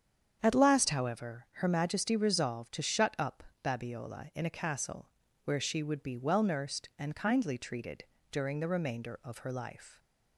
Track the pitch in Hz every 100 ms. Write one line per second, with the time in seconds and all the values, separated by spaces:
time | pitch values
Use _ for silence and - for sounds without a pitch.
0 | _ _ _ _ 220 247 277 269 - 143
1 | 123 117 120 117 - - 180 170 175 196
2 | - 226 214 196 135 117 117 - - -
3 | 220 - 139 - - _ 143 123 120 117
4 | 113 107 151 - 165 - 165 139 - -
5 | - _ _ _ - 143 - 160 147 147
6 | 139 123 135 196 214 147 139 - - -
7 | 151 - 208 254 190 123 - 120 117 73
8 | - _ _ 147 135 147 165 180 151 117
9 | 117 113 123 113 131 127 113 - - -
10 | _ _ _